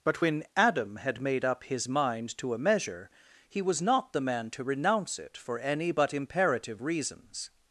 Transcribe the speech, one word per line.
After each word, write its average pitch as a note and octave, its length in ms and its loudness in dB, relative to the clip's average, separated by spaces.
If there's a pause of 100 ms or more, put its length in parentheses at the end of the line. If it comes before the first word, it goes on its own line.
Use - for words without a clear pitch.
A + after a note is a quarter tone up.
But D#3 200 2
when D#3 240 2 (120)
Adam D3 400 4
had A#2 240 -4
made C3+ 240 0
up B2+ 200 0
his B2 240 -4
mind A#2+ 500 -2
to B2 160 -2
a A2+ 40 -4
measure, A#2+ 520 0 (380)
he G3 140 -4
was F3 200 0
not B3+ 300 0
the D3 80 0
man A#2+ 300 -2
to - 120 -10
renounce D3+ 560 0
it - 180 -14
for A#2 220 -6
any D3 320 0
but D3 240 2
imperative C3+ 680 0
reasons. C#3 680 -6 (200)